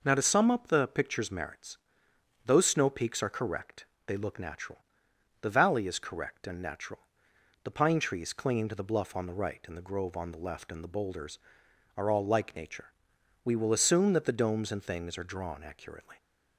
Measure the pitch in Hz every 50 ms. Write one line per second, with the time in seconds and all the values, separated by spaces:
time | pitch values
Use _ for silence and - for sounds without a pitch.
0 | - 143 135 135 135 - - 202 220 233 247 240 - - 160 147 131 - - -
1 | 139 - - - 110 - 98 87 76 73 - _ - - - _ _ _ _ _
2 | _ _ _ _ _ _ _ _ _ - 127 170 185 - - - 139 135 - -
3 | 123 113 - - 113 101 - - 127 101 82 - - - - - - _ _ _
4 | _ - 98 98 104 101 - - 92 80 78 - - - - _ _ _ _ _
5 | _ _ _ _ _ _ _ _ - 107 101 131 165 196 160 120 101 92 85 -
6 | - - - 85 76 - _ _ - 98 90 87 90 80 71 - - - 95 -
7 | _ _ _ _ _ _ _ _ _ _ _ _ _ - - - 151 160 165 160
8 | - - - 87 82 - - - - 139 123 113 110 107 107 95 95 98 110 107
9 | 95 - - 95 90 90 87 98 98 85 - - - - 82 85 90 92 98 98
10 | 95 90 85 87 85 85 82 80 85 92 82 - - - 87 82 82 85 85 104
11 | 104 95 90 85 73 - - - _ - - _ _ _ _ _ _ _ _ -
12 | 98 107 107 104 101 101 110 110 101 - - - 80 - - - - - _ _
13 | _ _ _ _ _ _ _ _ _ 123 120 110 113 110 110 107 - - 170 175
14 | 196 208 185 156 - - 117 110 120 110 110 110 110 - 107 101 - - 90 85
15 | 87 85 - 90 87 90 - 95 92 85 73 71 78 76 76 - - - 78 -
16 | _ - - _ _ _ _ _ _ _ _